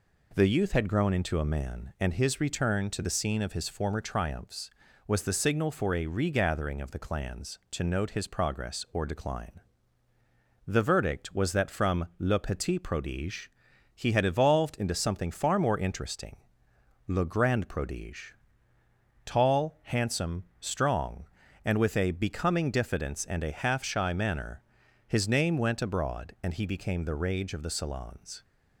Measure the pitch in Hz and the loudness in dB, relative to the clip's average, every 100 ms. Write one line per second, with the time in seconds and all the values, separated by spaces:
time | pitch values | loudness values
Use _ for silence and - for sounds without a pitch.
0 | _ _ _ - 98 131 196 131 104 107 | _ _ _ 4 4 6 4 2 2 2
1 | 101 92 87 85 76 76 67 60 65 - | 4 2 2 0 2 0 -2 -6 -12 -2
2 | 92 85 131 - 147 - 120 101 101 - | -2 2 0 0 -2 0 0 2 -2 -4
3 | 82 - 107 107 98 87 - - 101 107 | -2 -2 0 0 -2 -4 -6 -4 -2 -2
4 | - 110 82 64 - - - _ - _ | -4 -2 -2 -4 -10 -14 -14 _ -20 _
5 | - 104 - 92 151 151 156 - 101 87 | 0 0 2 0 0 2 -2 0 0 0
6 | 80 90 170 135 87 78 73 69 71 - | 0 -2 0 2 2 2 -2 -4 -6 -10
7 | - 78 64 60 69 - _ - 87 92 | -6 -4 -4 -8 -12 -14 _ -2 0 0
8 | 104 107 92 - 80 67 60 - - 87 | 0 -4 -6 -2 -2 -2 -8 -8 -6 -4
9 | 76 73 - 62 58 - _ _ _ _ | -4 -4 -6 -8 -10 -18 _ _ _ _
10 | _ _ _ _ _ _ - 110 110 185 | _ _ _ _ _ _ 2 4 6 4
11 | 95 67 - 98 95 101 95 - 101 90 | 2 -2 -4 0 2 2 0 2 2 2
12 | 85 _ 92 101 - 95 - 180 - 80 | -2 _ 0 2 0 -2 -2 -2 -2 -4
13 | 73 65 80 - - _ _ _ _ - | -2 -6 -6 -8 -14 _ _ _ _ -2
14 | 123 107 95 87 135 156 160 - 95 87 | 2 4 4 4 6 6 2 -2 -2 0
15 | 113 95 87 - 147 196 135 104 92 - | 0 -2 -4 0 2 4 4 2 0 -2
16 | 64 - 53 - _ _ _ _ _ _ | -8 -8 -12 -16 _ _ _ _ _ _
17 | - 92 85 104 123 123 90 - 67 60 | 0 0 2 2 2 2 -2 -4 -4 -6
18 | 55 - - - _ _ _ _ _ _ | -10 -14 -18 -20 _ _ _ _ _ _
19 | _ _ - 123 127 139 156 - - 120 | _ _ -2 2 4 4 0 -8 -4 -2
20 | 117 - 85 87 - _ - - 139 104 | 0 -2 -4 -4 -8 _ -10 0 2 2
21 | 62 57 - _ - - - 107 110 107 | -2 -8 -16 _ -20 -6 0 4 4 4
22 | 92 85 104 - 175 175 156 123 113 85 | 2 2 -2 0 2 2 2 0 0 -2
23 | 71 71 - 87 78 - 123 131 - 110 | -2 -4 -4 -2 -2 -2 -2 -2 -2 -2
24 | 92 90 107 80 57 60 _ _ _ _ | 0 0 0 -2 -6 -12 _ _ _ _
25 | _ 113 101 127 165 160 117 113 110 92 | _ 0 2 2 2 2 0 0 -2 0
26 | 69 60 - - 92 85 101 95 - 87 | -2 -4 -12 -6 -4 -2 -2 -2 -2 -2
27 | 82 76 90 95 95 78 78 - 76 65 | -2 -2 0 0 -4 -4 -4 -4 -4 -6
28 | 58 58 - - _ _ _ _ | -10 -14 -16 -18 _ _ _ _